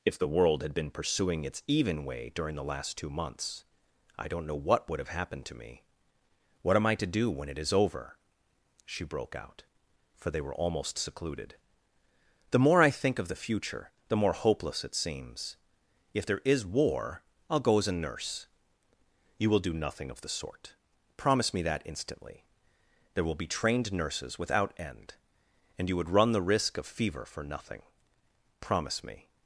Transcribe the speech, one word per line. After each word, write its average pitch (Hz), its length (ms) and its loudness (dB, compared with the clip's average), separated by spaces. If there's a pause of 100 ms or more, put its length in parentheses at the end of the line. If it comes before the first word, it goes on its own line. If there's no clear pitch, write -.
If - 140 0
the - 100 -2
world 78 360 4
had 76 100 -6
been 78 160 -4
pursuing 82 540 -2
its 69 240 -8
even 104 380 0
way 60 280 -10
during 78 220 -6
the 71 80 -6
last 69 340 -6
two 76 120 -8
months, 73 560 -8 (520)
I - 100 -6
don't 85 200 -6
know 76 80 -4
what 78 340 2
would 78 100 -4
have 69 100 -8
happened 87 360 -6
to - 120 -12
me. 58 260 -18 (800)
What 92 120 4
am 107 120 6
I 110 80 4
to 104 100 -2
do 107 240 0
when 71 200 -6
it 71 100 -8
is 78 120 -2
over?" 92 460 2 (680)
she - 200 -8
broke 71 320 -6
out, - 280 -14 (540)
for - 140 -4
they 78 100 -2
were 69 140 -8
almost 82 420 -2
secluded. 69 580 -6 (920)
"The 127 100 6
more 156 220 10
I 151 80 10
think 131 300 0
of 90 80 -4
the 90 80 -4
future - 560 -4 (160)
the 113 100 2
more 104 160 4
hopeless - 500 2
it - 120 -10
seems. 65 600 -6 (600)
If 104 100 -2
there 101 180 -2
is 131 220 2
war, 90 560 0 (260)
I'll 156 120 2
go 117 180 6
as 101 100 2
a 98 40 0
nurse" 78 560 -6 (920)
"You 107 140 4
will 104 80 6
do 82 240 -2
nothing 71 260 -6
of - 120 -14
the - 80 -10
sort. - 440 -10 (420)
Promise 135 380 2
me 92 80 0
that 80 240 -2
instantly. - 580 -12 (680)
There 92 100 0
will 80 140 0
be 82 100 -6
trained 113 460 0
nurses 76 460 -4
without 87 400 0
end, 64 340 -12 (640)
and 92 120 0
you 90 80 0
would 85 120 -2
run 104 220 8
the 107 100 2
risk 98 380 2
of 85 80 -10
fever 90 360 -4
for - 200 -12
nothing. 71 400 -10 (800)
Promise - 420 -2
me." - 240 -16 (180)